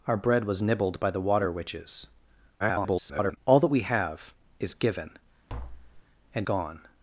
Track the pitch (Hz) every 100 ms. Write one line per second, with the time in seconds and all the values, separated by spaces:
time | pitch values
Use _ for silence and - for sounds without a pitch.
0 | - 110 120 120 104 95 104 107 95 90
1 | 98 95 95 104 95 85 82 82 80 -
2 | - - _ _ _ _ 101 95 98 92
3 | - - 98 - - 139 156 139 95 117
4 | 85 78 - - _ _ 95 - 120 87
5 | 80 - _ _ _ - - - - -
6 | _ _ _ 117 101 98 80 80 - _